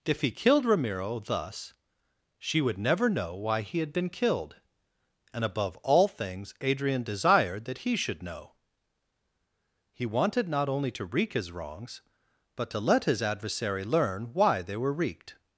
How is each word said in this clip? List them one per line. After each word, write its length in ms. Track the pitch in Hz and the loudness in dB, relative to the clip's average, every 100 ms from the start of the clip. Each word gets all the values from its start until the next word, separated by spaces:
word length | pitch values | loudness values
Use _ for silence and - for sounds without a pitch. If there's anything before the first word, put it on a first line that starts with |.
If 160 | - 147 | 0 0
he 100 | 131 | 0
killed 340 | - 240 294 | 4 6 6
Ramiro 540 | 240 202 123 95 98 117 | 6 2 2 -2 -4 -6
thus, 540 | 101 101 80 - - _ _ _ _ _ _ _ | -2 -2 -2 -10 -14 _ _ _ _ _ _ _
she 200 | - 160 | -2 2
would 180 | 131 95 | 2 0
never 300 | 113 180 240 | 2 2 2
know 280 | 160 85 | 2 -2
why 260 | 92 107 110 | -4 0 0
he 180 | 101 170 | 0 -4
had 140 | 156 | -2
been 160 | 175 175 | -2 -4
killed, 460 | - 240 123 76 - _ _ _ _ _ _ _ | 0 0 0 -4 -14 _ _ _ _ _ _ _
and 120 | 113 | -4
above 320 | 113 107 98 82 | -2 0 -4 -4
all 300 | - 151 196 | 4 6 6
things 480 | - 98 92 101 - | 0 -8 -6 -12 -6
Adrian 420 | 135 135 139 131 | -2 0 0 0
desired 640 | 113 101 165 196 98 101 | -2 2 6 6 4 -4
that 140 | 117 127 | -8 -6
he 180 | 247 233 | -2 -2
should 260 | - 85 | -2 -6
know. 300 | 87 82 - _ _ _ _ _ _ _ _ _ _ _ _ _ _ | -8 -10 -14 _ _ _ _ _ _ _ _ _ _ _ _ _ _
He 160 | - 120 | -6 -2
wanted 400 | 113 190 247 185 | 2 2 0 -2
not 220 | 143 139 | 0 0
only 240 | 139 139 | 0 -2
to 120 | - | -4
wreak 280 | 92 120 220 | -2 0 0
his 180 | 123 87 | -2 -4
wrongs, 500 | 87 76 78 120 - _ _ _ _ _ | -8 -10 -10 -12 -14 _ _ _ _ _
but 160 | - 117 | -8 -6
to 80 | 110 | -2
let 260 | 117 247 | 2 4
his 160 | - 107 | 4 0
adversary 600 | 107 104 107 - 107 95 | 0 -2 -6 -4 -2 -2
learn 500 | 98 160 120 95 117 | 0 2 2 -2 -6
why 300 | 143 202 101 | 2 2 2
they 140 | 90 104 | -2 -4
were 160 | 135 | -2
wreaked. 420 | 147 147 82 - - _ | -2 -4 -6 -18 -20 _